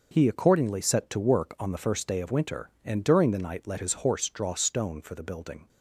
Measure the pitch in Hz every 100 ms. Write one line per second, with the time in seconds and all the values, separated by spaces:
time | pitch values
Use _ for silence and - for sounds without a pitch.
0 | _ 165 131 - 170 180 117 95 - 113
1 | - 104 110 117 - - 101 87 113 104
2 | - 92 87 135 156 67 - _ - 107
3 | 98 175 147 101 87 90 - 95 92 -
4 | 135 95 - - 98 87 - 127 104 78
5 | - - 80 85 82 - 80 _